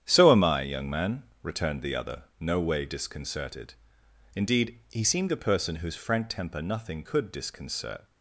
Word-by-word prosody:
"So 180 -1 +10
am 100 - +8
I, 75 -6 +3
young 70 0 -5
man," 90 - -2 0.2
returned 75 -5 -3
the 70 -2 -3
other, - - -6 0.2
no 85 +2 0
way 80 -4 0
disconcerted; 70 +1 -7 0.6
indeed, 120 +3 +1
he 115 -1 -4
seemed 175 - +3
a - - 0
person 90 -5 0
whose 85 0 -6
frank 115 -1 -1
temper 85 -8 -6
nothing 90 -4 -5
could - - -2
disconcert. - - -7
85 Hz, 160 wpm, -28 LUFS, 75-115 Hz, 0.6 s, So